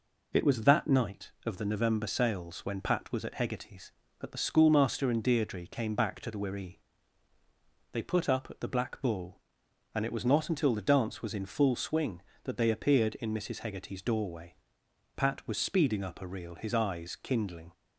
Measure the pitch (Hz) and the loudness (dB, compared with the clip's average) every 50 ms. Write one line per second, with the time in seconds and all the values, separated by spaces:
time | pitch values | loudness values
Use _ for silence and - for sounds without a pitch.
0 | _ _ _ _ _ _ - 156 - 147 127 117 107 135 196 175 - - 135 135 | _ _ _ _ _ _ 0 2 4 4 2 4 6 4 4 4 4 2 2 2
1 | 113 92 98 _ - - _ _ - 113 98 - 107 101 107 101 117 113 113 107 | 2 0 -6 _ -16 -20 _ _ -8 -8 -6 -4 -2 -2 0 0 2 2 2 0
2 | 107 101 - - 123 117 104 92 85 87 - - - 101 101 98 - - 120 104 | -2 -4 0 0 0 0 0 -2 -6 -8 -12 -8 -6 -4 -4 -4 0 0 -2 -2
3 | - - - 110 - - - - 123 110 107 - - - 101 92 - - _ _ | -2 -6 -6 -4 -4 -6 -4 -4 -4 -2 -4 -8 -10 -16 -16 -18 -18 -20 _ _
4 | _ _ _ _ - - - - - - - 160 160 156 151 147 139 127 - - | _ _ _ _ -12 -10 -8 -8 -8 2 4 6 8 8 8 6 6 4 2 0
5 | 139 127 117 113 107 127 123 117 110 - - 90 87 85 - - 117 110 107 104 | 0 0 0 2 2 2 2 2 0 -2 -4 -10 -10 -8 -6 -6 -4 -2 0 0
6 | 113 98 - - - 117 107 101 101 95 98 101 98 90 90 _ _ _ _ _ | 0 -2 -2 -8 -10 -8 -6 -4 -4 -4 -4 -6 -8 -8 -12 _ _ _ _ _
7 | _ _ _ _ _ _ _ _ _ _ _ _ _ _ _ _ _ _ - 117 | _ _ _ _ _ _ _ _ _ _ _ _ _ _ _ _ _ _ -6 -6
8 | 107 - - 180 - - 131 131 - - - _ - 107 - 123 127 - - - | -4 0 0 0 2 2 0 0 0 -8 -10 _ -6 -2 -2 -2 -2 -2 -6 -2
9 | - 127 107 92 90 90 92 _ _ _ _ _ _ _ _ _ _ _ _ 110 | -2 0 0 -2 -4 -8 -12 _ _ _ _ _ _ _ _ _ _ _ _ -2
10 | 110 113 - 113 98 120 139 156 - - 160 - - 139 117 104 98 - 143 139 | -2 0 -2 0 2 4 4 4 2 0 -2 2 2 2 2 2 2 4 4 4
11 | 113 107 - - - 107 113 101 95 - - - 143 135 123 - - - - 160 | 4 0 -4 -6 -6 -4 -4 -4 -6 -6 2 2 4 4 4 0 -2 -2 0 0
12 | 160 117 87 87 - _ _ _ _ - 117 - 117 113 110 - - 147 143 127 | 0 -2 -6 -8 -16 _ _ _ _ -6 0 2 2 2 2 2 2 4 4 6
13 | 110 110 - - 120 110 110 107 - - 110 - - 110 98 92 - - 98 92 | 4 2 0 -2 -4 -2 -2 -2 -4 -4 -8 -6 -6 -6 -6 -6 -8 -8 -10 -4
14 | - 123 113 110 107 92 85 82 82 85 _ _ _ _ _ _ _ _ _ _ | 0 0 0 0 0 -2 -6 -8 -12 -14 _ _ _ _ _ _ _ _ _ _
15 | _ _ _ - 135 135 - - - - 107 - - - - 190 156 117 110 98 | _ _ _ -2 -2 -2 -2 -4 -6 -6 -4 -4 -4 0 2 2 4 4 2 0
16 | 98 90 82 - 95 90 95 95 87 85 87 - - 107 113 113 110 101 90 85 | -2 -4 -6 -8 -8 -6 -6 -6 -8 -8 -10 -8 -6 -2 0 0 0 0 -2 -6
17 | 85 85 - _ - - 131 117 107 95 87 82 82 85 _ _ _ _ _ | -8 -10 -12 _ -4 -2 0 0 0 -2 -6 -10 -12 -16 _ _ _ _ _